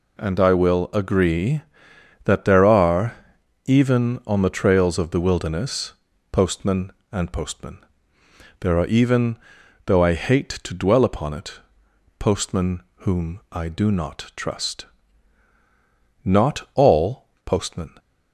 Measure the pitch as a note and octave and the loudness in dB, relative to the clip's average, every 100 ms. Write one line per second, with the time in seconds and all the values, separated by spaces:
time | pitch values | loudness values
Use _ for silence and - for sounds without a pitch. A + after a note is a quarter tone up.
0 | _ - G#2 F#2 F#2 F#2 F2+ F2+ F2+ G#2+ | _ -8 -6 2 4 4 2 2 -2 -4
1 | F2+ G2 F2 E2 G2+ D3+ _ _ - - | 0 0 2 0 -2 -4 _ _ -20 -20
2 | _ _ - G2 - F#2+ G2 A2 E2+ F2 | _ _ -2 0 4 6 6 6 4 0
3 | A2+ - _ _ _ _ - C3+ C3+ B2 | -4 -8 _ _ _ _ 0 2 2 0
4 | A#2+ B2 - G2+ F#2 - G#2+ F#2+ F2+ E2+ | -2 -6 -4 0 0 0 2 4 2 -2
5 | E2 F2+ F2+ F2 E2 D#2+ C3 - - _ | -4 -2 0 0 -2 -6 -8 -8 -12 _
6 | _ _ _ - F#2 - G#2+ F#2+ F#2 _ | _ _ _ 0 0 -2 -2 -2 -6 _
7 | _ G#2 F2 - - - C#2 D#2+ _ _ | _ -8 -8 -8 -10 -12 -16 -18 _ _
8 | _ _ _ _ - _ F#2+ E2+ F2 A2+ | _ _ _ _ -20 _ -2 0 2 0
9 | B2 B2 A#2 A2+ _ - _ _ - F#2 | 2 0 0 -6 _ -20 _ _ 0 2
10 | F2 E2 - C3+ - - - F2+ F#2 B2 | 2 0 0 0 -2 -12 -12 -4 0 2
11 | A#2 - D2+ D2+ - - _ _ _ _ | 2 -2 -10 -10 -14 -20 _ _ _ _
12 | _ _ A2+ G2+ - G2 F2+ F2+ _ _ | _ _ -2 -2 -2 -2 -2 -4 _ _
13 | - F2+ E2 F2 _ F2+ E2 D#2+ G#2+ F#2+ | -4 -2 -4 -10 _ -10 -8 -2 -2 0
14 | D2 - - - - - - - - _ | -4 -10 -18 -12 -10 -8 -10 -10 -20 _
15 | _ _ _ _ _ _ _ _ _ _ | _ _ _ _ _ _ _ _ _ _
16 | _ _ F#2+ G2 B2+ - - - C#3+ D#2 | _ _ 0 2 2 -2 -8 2 4 4
17 | F2+ C3 _ _ - F#2 - - D#2 _ | 0 -6 _ _ -4 -4 -4 -12 -16 _
18 | _ _ _ | _ _ _